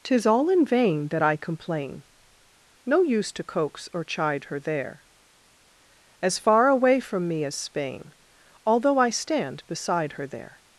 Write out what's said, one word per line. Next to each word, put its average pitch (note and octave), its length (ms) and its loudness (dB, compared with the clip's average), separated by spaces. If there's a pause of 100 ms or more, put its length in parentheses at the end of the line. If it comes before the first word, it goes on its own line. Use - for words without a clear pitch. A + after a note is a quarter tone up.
'Tis B3 220 2
all A#3+ 240 4
in F4+ 160 4
vain F3 440 2
that D#3+ 140 0
I D#3 140 4
complain; D3+ 680 -8 (840)
No D4+ 160 2
use A#3 320 0
to E3+ 100 -8
coax - 480 -4
or E3+ 120 -6
chide D3+ 420 -4
her C#3+ 120 -8
there; D3 460 -6 (1200)
As F#3 160 -2
far A3+ 300 4
away C4 320 4
from F3+ 280 -4
me D#3+ 160 -2
as C#3+ 120 -6
Spain, - 580 -8 (520)
Although B3 320 2
I B3 120 4
stand E3+ 580 -4
beside E3+ 460 -2
her C#3+ 120 -8
there. - 360 -16 (160)